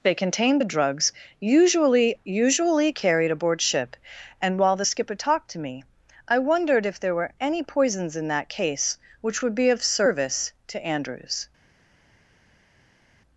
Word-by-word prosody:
They 185 -3 +3
contained 230 +11 +2
the 200 -10 -2
drugs 145 0 +2 0.3
usually 270 - +4
usually 300 - +2
carried 165 -6 +1
aboard 170 +1 -2
ship, 125 0 0 0.4
and 185 0 0
while 190 0 +3
the 200 0 -1
skipper 225 +1 -1
talked 305 +8 -1
to 170 - -12
me 135 -3 -10 0.4
I 235 - +3
wondered 285 -4 +2
if 195 -4 -5
there 185 -2 -2
were 170 0 -4
any 305 +5 -2
poisons 195 - -1
in 155 -1 -5
that 145 -1 -3
case 140 -3 -2 0.2
which 225 -1 -3
would 245 -4 -2
be 255 +1 +3
of 245 -2 +2
service 140 - +1 0.2
to - - -9
Andrews. 145 -6 -5
200 Hz, 150 wpm, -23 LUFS, 165-265 Hz, 0.4 s, usually